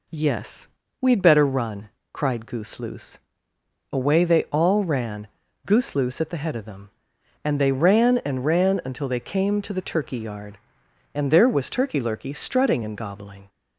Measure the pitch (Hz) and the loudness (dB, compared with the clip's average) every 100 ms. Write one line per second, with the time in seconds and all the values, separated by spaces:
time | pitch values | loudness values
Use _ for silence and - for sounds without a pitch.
0 | _ 151 151 117 - - - _ _ _ | _ -2 0 0 -6 -16 -18 _ _ _
1 | 254 233 175 151 143 131 117 101 110 _ | 2 6 6 6 4 0 -2 -6 -12 _
2 | _ - 139 120 110 120 107 - 117 113 | _ -4 -2 -2 -6 -8 -8 -8 -8 -10
3 | - - _ _ _ _ _ _ _ 135 | -14 -20 _ _ _ _ _ _ _ -2
4 | 131 160 170 165 - 151 170 208 185 135 | 2 2 4 2 2 2 2 2 0 -2
5 | 117 104 104 _ _ _ - 214 - 143 | -2 -6 -10 _ _ _ 0 0 2 -2
6 | 127 - 156 156 156 120 107 98 101 _ | -2 -2 -6 -4 -4 -6 -8 -14 -16 _
7 | _ _ _ _ 151 147 139 135 170 214 | _ _ _ _ -2 2 2 4 4 6
8 | 240 247 - 131 135 170 190 196 131 127 | 4 2 0 -2 0 2 2 0 -4 -6
9 | 135 123 - 196 196 208 - 185 - 165 | -2 -4 -2 -2 0 -2 -2 -6 -2 -4
10 | 139 123 107 104 104 107 _ _ _ _ | -4 -6 -6 -8 -10 -16 _ _ _ _
11 | _ 143 143 160 247 156 - - 277 147 | _ -4 2 4 4 2 -2 -2 -2 0
12 | 117 110 135 143 - - 262 143 107 104 | -2 -4 -6 -8 -2 0 2 0 -2 -6
13 | 107 98 101 98 98 _ _ | -8 -10 -14 -16 -20 _ _